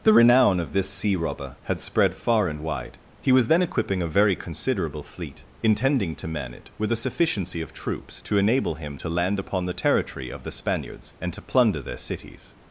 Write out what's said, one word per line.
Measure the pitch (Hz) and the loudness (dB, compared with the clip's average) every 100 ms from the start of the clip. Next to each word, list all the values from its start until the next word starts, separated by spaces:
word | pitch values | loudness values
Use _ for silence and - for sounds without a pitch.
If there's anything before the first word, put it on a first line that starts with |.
The | - | 6
renown | 113 117 123 113 92 | 6 8 6 6 2
of | 78 | 2
this | 90 95 | 0 2
sea | - 107 | 0 2
robber | 92 80 69 67 - | 2 0 -4 -8 -10
had | - 90 | -4 -2
spread | - 113 95 | 0 2 2
far | - - 113 90 | 0 0 2 0
and | 76 | -2
wide. | 78 67 58 - - - | -4 -4 -6 -16 -20 -4
He | - | 4
was | 131 120 | 4 4
then | 165 | 2
equipping | 180 - 104 95 | 2 -2 -2 -2
a | 85 | 2
very | 87 104 | 4 4
considerable | 90 - 80 - 107 82 76 | 2 -4 -2 -2 0 -2 -4
fleet, | 71 - 80 - - - | -10 -8 -8 -8 -20 -2
intending | 110 104 135 139 90 | 2 2 2 0 -2
to | 78 85 | -4 -4
man | 78 62 | -4 -6
it | 53 - - | -10 -18 -6
with | 107 | -2
a | 113 | 0
sufficiency | 127 - 165 - 87 85 | -2 0 0 0 -4 -4
of | 78 | -6
troops | - - 73 - - | -6 -4 -4 -6 -14
to | - 101 | 0 2
enable | 101 131 95 | 4 2 0
him | 76 76 71 | -4 -6 -6
to | 85 | -4
land | 87 92 98 | -2 0 -2
upon | - 95 | -2 -2
the | 90 | -2
territory | 87 147 120 - - 64 | -2 0 0 -2 -8 -8
of | 69 | -8
the | 78 | -6
Spaniards | - - 90 62 53 - - | -4 -2 -4 -4 -10 -14 -6
and | 87 | -6
to | 90 | -6
plunder | - 131 120 78 | 0 2 2 0
their | 64 62 | -6 -6
cities. | - 90 - - - - - | -4 -6 -8 -14 -18 -20 -20